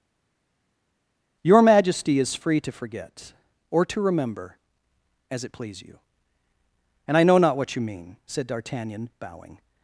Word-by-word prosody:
"Your 205 +8 +7
majesty 185 -10 +4
is 130 - -2
free 155 -2 -2
to 135 - -10
forget 115 -2 -15 0.4
or 170 +3 +1
to 215 - -6
remember, 120 - -4 0.7
as 125 -1 -8
it - - -13
please 105 -6 -14
you; - - -26 1.1
and 150 - -1
I 165 - +6
know 180 +1 +6
not 165 -3 +3
what 135 -2 -6
you 125 - -5
mean," 95 -5 -12
said 145 -4 -8
D'Artagnan, 115 -1 -10
bowing. - - -18
135 Hz, 140 wpm, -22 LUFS, 115-165 Hz, 1.1 s, Your